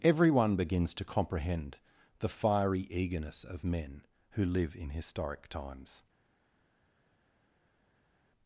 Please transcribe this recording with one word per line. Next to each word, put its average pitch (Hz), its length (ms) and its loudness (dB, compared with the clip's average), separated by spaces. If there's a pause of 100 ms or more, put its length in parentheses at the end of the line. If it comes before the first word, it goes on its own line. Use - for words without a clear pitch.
Everyone 151 520 6
begins 87 400 2
to - 100 -6
comprehend 82 720 -2 (420)
the - 100 -2
fiery 98 640 0
eagerness 87 540 -4
of 90 220 -10
men 78 420 -4 (260)
who 104 140 0
live 90 300 0
in 80 140 -10
historic 73 580 -6
times. 67 560 -12 (2500)